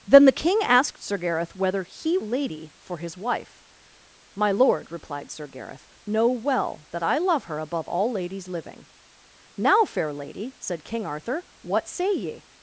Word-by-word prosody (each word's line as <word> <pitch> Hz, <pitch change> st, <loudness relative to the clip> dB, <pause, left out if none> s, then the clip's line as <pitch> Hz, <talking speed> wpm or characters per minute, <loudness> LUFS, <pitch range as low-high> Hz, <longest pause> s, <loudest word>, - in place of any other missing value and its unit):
Then 280 Hz, 0 st, +12 dB
the 270 Hz, -, +11 dB
king 355 Hz, +10 st, +2 dB
asked 250 Hz, -3 st, +4 dB
Sir 200 Hz, -, -2 dB
Gareth 170 Hz, -1 st, -2 dB
whether 190 Hz, 0 st, 0 dB
he 320 Hz, -, -2 dB
lady 210 Hz, -, -4 dB
for 175 Hz, -2 st, -9 dB
his 170 Hz, +2 st, -8 dB
wife? 240 Hz, +6 st, -4 dB, 0.7 s
"My 210 Hz, +1 st, +2 dB
lord," 205 Hz, 0 st, +3 dB
replied 145 Hz, -3 st, -9 dB
Sir 150 Hz, -, -8 dB
Gareth, 135 Hz, 0 st, -14 dB, 0.2 s
"know 220 Hz, +2 st, +3 dB
well 250 Hz, -, -1 dB
that 170 Hz, 0 st, -6 dB
I 165 Hz, -, +2 dB
love 340 Hz, -4 st, +2 dB
her 150 Hz, -3 st, -6 dB
above 160 Hz, +1 st, -5 dB
all 200 Hz, +7 st, +1 dB
ladies 190 Hz, -3 st, -5 dB
living." 175 Hz, -3 st, -9 dB, 0.7 s
"Now, 450 Hz, -, +6 dB
fair 155 Hz, -, -3 dB
lady," 150 Hz, -, -9 dB
said 170 Hz, -4 st, -5 dB
King 230 Hz, -2 st, -5 dB
Arthur, 235 Hz, -, -4 dB, 0.2 s
"what -, -, -1 dB
say 380 Hz, +3 st, -1 dB
ye?" -, -, -5 dB
195 Hz, 170 wpm, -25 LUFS, 165-255 Hz, 0.7 s, Then